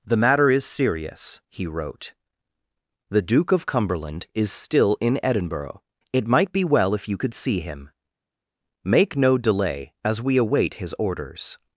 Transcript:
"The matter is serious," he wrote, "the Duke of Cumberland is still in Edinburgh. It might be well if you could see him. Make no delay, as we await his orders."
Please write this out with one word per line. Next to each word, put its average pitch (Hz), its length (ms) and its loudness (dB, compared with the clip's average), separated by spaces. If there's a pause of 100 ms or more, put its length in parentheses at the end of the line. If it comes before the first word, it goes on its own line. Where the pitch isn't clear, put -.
"The 110 120 2
matter 135 320 4
is 135 160 2
serious," - 800 -4
he 92 200 -6
wrote, 78 460 -8 (960)
"the 101 100 2
Duke 120 300 2
of 180 160 0
Cumberland 87 680 -2
is 107 180 0
still 107 480 2
in 120 220 0
Edinburgh. 85 600 -4 (300)
It 123 160 -2
might 143 240 2
be 196 120 -2
well 110 320 2
if - 120 -8
you 101 100 -4
could 123 180 -4
see 107 240 0
him. 73 320 -10 (920)
Make 139 340 2
no 131 200 4
delay, 95 540 -2 (120)
as 107 180 -2
we 131 160 2
await 117 380 2
his 87 220 -8
orders." 85 600 -6 (200)